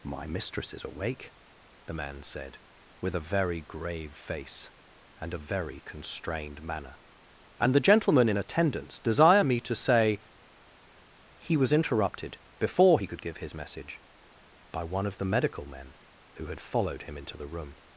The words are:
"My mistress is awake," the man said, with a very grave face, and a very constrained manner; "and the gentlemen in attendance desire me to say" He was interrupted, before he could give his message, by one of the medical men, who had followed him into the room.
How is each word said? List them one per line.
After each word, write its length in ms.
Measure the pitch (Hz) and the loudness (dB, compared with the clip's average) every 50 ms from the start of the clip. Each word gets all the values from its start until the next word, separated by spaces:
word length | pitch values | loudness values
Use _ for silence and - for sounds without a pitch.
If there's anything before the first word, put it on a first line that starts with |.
| - | -6
"My 220 | 71 73 69 73 | -8 -8 -8 -6
mistress 480 | 80 - - - - - - - - - | -6 -2 0 0 0 -2 -2 -4 -4 -6
is 100 | - - | -6 -10
awake," 480 | 65 62 76 92 117 131 - - - - - - - - - - - - - - | -10 -8 -4 -4 -4 -4 -6 -12 -20 -20 -20 -20 -20 -20 -20 -20 -20 -20 -18 -12
the 80 | - 82 | -8 -8
man 300 | 78 76 71 69 69 - | -6 -6 -8 -10 -8 -8
said, 340 | - - 76 69 65 - - - - - - - - - - | -8 -8 -8 -10 -12 -14 -18 -20 -20 -20 -20 -20 -20 -12 -6
with 120 | - 92 87 | -6 -4 -4
a 160 | 87 78 82 | -4 -4 0
very 320 | 101 98 95 90 87 82 | 0 0 2 0 -2 -4
grave 520 | 76 - - 80 80 87 85 82 80 73 71 | -6 -10 -10 -8 -8 -6 -6 -6 -8 -10 -12
face, 580 | - - - 87 76 65 - - - - - - - - - - - - - - - | -16 -8 -8 -8 -8 -4 -4 -4 -4 -4 -8 -14 -20 -20 -20 -20 -20 -20 -20 -12 -10
and 140 | - 85 87 | -8 -8 -6
a 100 | 80 76 | -8 -6
very 380 | - 101 95 85 73 65 71 | -4 -4 -4 -2 -4 -8 -12
constrained 840 | - - - 78 73 - - - - - 80 80 76 73 73 71 78 | -14 -14 -12 -6 -4 -4 -4 -4 -4 -4 -4 -4 -6 -8 -10 -10 -8
manner; 340 | 82 80 76 71 67 - - - - - - - - - - - - - - | -6 -6 -6 -8 -12 -16 -20 -20 -20 -20 -20 -20 -20 -20 -20 -20 -20 -4 0
"and 160 | - 123 127 | 0 4 4
the 120 | 143 131 | 4 6
gentlemen 400 | 190 208 220 - - 160 135 120 | 8 6 6 6 6 6 6 6
in 80 | 113 101 | 6 4
attendance 640 | 101 98 - - 165 170 151 113 80 73 - - - | 0 -2 -2 0 2 2 2 0 -2 -6 -6 -10 -2
desire 440 | - 117 110 117 156 165 190 208 185 | 0 2 6 8 8 8 8 6 6
me 160 | 135 127 117 | 2 0 0
to 160 | - - 120 | 0 -2 0
say" 440 | - - - 123 117 110 110 107 101 - - - - - - - - - - - - - - - - - - - - - - - | 2 4 6 6 6 6 4 2 0 -6 -20 -20 -20 -20 -20 -20 -20 -20 -20 -20 -20 -20 -20 -20 -20 -20 -20 -20 -20 -20 -20 -20
He 180 | - - - 165 | -20 -4 -2 2
was 180 | 143 135 123 147 | 2 4 4 4
interrupted, 680 | 156 160 - 123 110 101 92 - - - 67 - - - - - | 2 2 2 2 2 2 2 0 -6 -10 -12 -12 -16 -20 -20 -4
before 420 | - 110 104 - - 185 190 170 | -4 -4 0 4 6 8 8 8
he 100 | 104 98 | 6 2
could 180 | 87 - - - | -4 -6 -8 -8
give 140 | 85 78 | -10 -8
his 180 | - 82 78 - | -8 -10 -10 -8
message, 440 | 78 73 - - 76 71 - - - - - - - - - - - - - - - - - | -8 -8 -8 -8 -10 -10 -14 -16 -18 -18 -20 -20 -20 -20 -20 -20 -20 -20 -20 -20 -20 -20 -10
by 120 | - 80 85 | -8 -6 -6
one 240 | 80 90 95 98 | -2 -2 0 0
of 100 | 104 95 | -2 -2
the 80 | - 98 | -2 -2
medical 400 | 92 98 120 151 - - - 73 | 0 2 2 2 0 -4 -6 -12
men, 300 | 71 69 67 67 67 - - - - - - - - - | -12 -12 -14 -16 -16 -18 -20 -20 -20 -20 -20 -20 -20 -12
who 100 | - 80 | -10 -10
had 140 | 80 80 76 | -8 -8 -10
followed 440 | - - - 123 104 87 73 - - | -10 -2 0 0 0 0 -4 -6 -10
him 140 | - 73 | -10 -10
into 180 | 71 71 - - | -10 -12 -12 -12
the 120 | - 73 | -10 -10
room. 280 | 73 80 85 78 71 76 - - - - | -8 -8 -8 -10 -10 -14 -18 -20 -20 -20